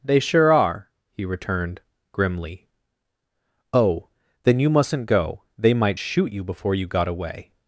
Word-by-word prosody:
"They 140 0 +4
sure 155 +3 +5
are," 105 -10 +2 0.2
he 100 - -8
returned, 90 -1 -5 0.3
grimly. 90 -2 -4 1.1
"Oh, - - +2 0.3
then 125 0 +4
you 145 +3 +3
mustn't 145 -3 +1
go. 100 -8 0
They 115 +2 +4
might 105 -5 0
shoot 185 - -1
you 100 -2 -8
before 95 +1 -3
you 95 -1 -3
got 90 -1 -1
away. 85 -2 -8
100 Hz, 150 wpm, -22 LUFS, 90-130 Hz, 1.1 s, sure